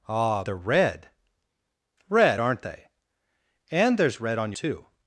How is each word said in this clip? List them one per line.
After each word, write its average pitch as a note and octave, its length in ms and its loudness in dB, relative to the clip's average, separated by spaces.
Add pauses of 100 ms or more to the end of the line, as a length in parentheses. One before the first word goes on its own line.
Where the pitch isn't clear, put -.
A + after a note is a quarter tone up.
Ah, A2 380 -2
they're G2+ 100 -4
red. G2 540 0 (1000)
Red, F#3 320 4
aren't A#2+ 240 0
they? - 220 -12 (840)
And G#3+ 280 2
there's D3 220 0
red A2+ 180 -2
on G#2+ 140 -4
too. B2+ 320 -6 (220)